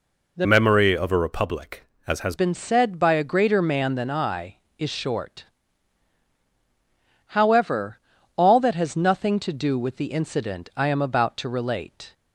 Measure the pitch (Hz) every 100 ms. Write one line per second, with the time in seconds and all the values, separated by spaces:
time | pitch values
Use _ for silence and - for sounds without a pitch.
0 | _ _ _ - 175 107 110 104 101 87
1 | 87 90 82 - 98 80 - - _ _
2 | - 85 98 85 180 175 - 233 247 170
3 | 165 160 147 180 214 208 170 139 131 127
4 | 120 151 127 90 87 _ _ _ 151 -
5 | 135 110 - - - _ _ _ _ _
6 | _ _ _ _ _ _ _ _ _ _
7 | _ _ _ 214 214 233 - 120 101 -
8 | _ _ _ - 180 247 247 170 165 165
9 | 180 190 214 208 - 139 147 131 123 -
10 | 147 156 156 156 110 90 87 - 143 143
11 | 139 123 117 - 131 123 120 107 - _
12 | - _ _